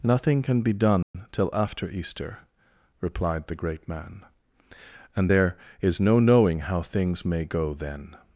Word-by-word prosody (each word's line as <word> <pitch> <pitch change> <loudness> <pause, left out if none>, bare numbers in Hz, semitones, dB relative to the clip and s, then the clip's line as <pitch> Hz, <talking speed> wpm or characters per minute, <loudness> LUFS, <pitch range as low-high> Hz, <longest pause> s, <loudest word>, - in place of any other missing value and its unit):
"Nothing 130 +4 +3
can 125 -3 +1
be 110 - +2
done 100 -2 +1
till 95 -4 -1
after 105 -1 -2
Easter," - - -7 0.6
replied 80 -2 -3
the 85 - -8
great 80 0 -7
man, 80 -2 -11 0.9
"and 95 -1 +1
there 95 -2 +4 0.2
is 95 -2 +1
no 110 +4 +5
knowing 115 -8 +6
how 85 +3 -3
things 90 -2 -2
may 85 -2 -2
go 80 -1 -3
then. 70 -1 -10
90 Hz, 150 wpm, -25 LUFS, 80-110 Hz, 0.9 s, knowing